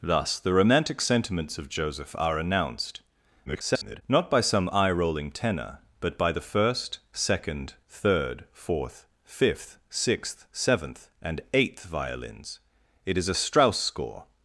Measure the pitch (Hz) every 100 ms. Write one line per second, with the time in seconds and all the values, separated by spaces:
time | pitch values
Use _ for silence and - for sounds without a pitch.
0 | 82 80 - - 92 92 104 139 156 151
1 | - 120 - 90 76 - 71 - 78 69
2 | 71 - 82 78 85 95 76 58 - -
3 | _ _ _ _ - 73 - 131 101 -
4 | - 139 175 131 - 104 90 101 95 87
5 | 85 76 73 - 117 87 55 - _ _
6 | 87 - 85 78 - 104 110 123 - -
7 | _ - - 92 - 76 67 - _ -
8 | 104 90 65 64 - - - 80 65 -
9 | _ _ _ - 123 - - - _ -
10 | - 95 - - - - - 123 69 64
11 | - _ 80 78 - 131 127 - 87 80
12 | 65 62 60 53 - - _ _ _ _
13 | - 90 90 87 - 156 127 95 - -
14 | 60 50 - _